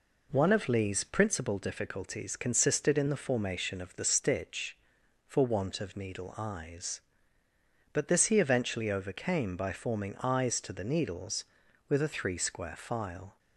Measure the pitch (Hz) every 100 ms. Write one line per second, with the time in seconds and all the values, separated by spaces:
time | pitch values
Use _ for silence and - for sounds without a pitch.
0 | _ _ _ 131 170 214 - 117 104 98
1 | - - 208 - 123 101 95 - 104 98
2 | 92 107 101 - 127 117 147 - - 147
3 | 143 139 - 123 101 90 - 95 90 -
4 | 101 - - 107 - - - - _ _
5 | _ _ _ - 127 107 95 - 98 101
6 | 95 92 92 - 110 92 82 85 - -
7 | _ _ _ _ _ _ _ _ _ -
8 | 143 175 - 214 139 123 123 120 110 98
9 | 98 - - 180 104 90 98 98 123 110
10 | 101 - 127 131 127 - - 92 95 165
11 | 127 87 90 - - _ _ _ _ 139
12 | 151 - 101 87 - - 85 80 - 117
13 | 98 87 95 _ _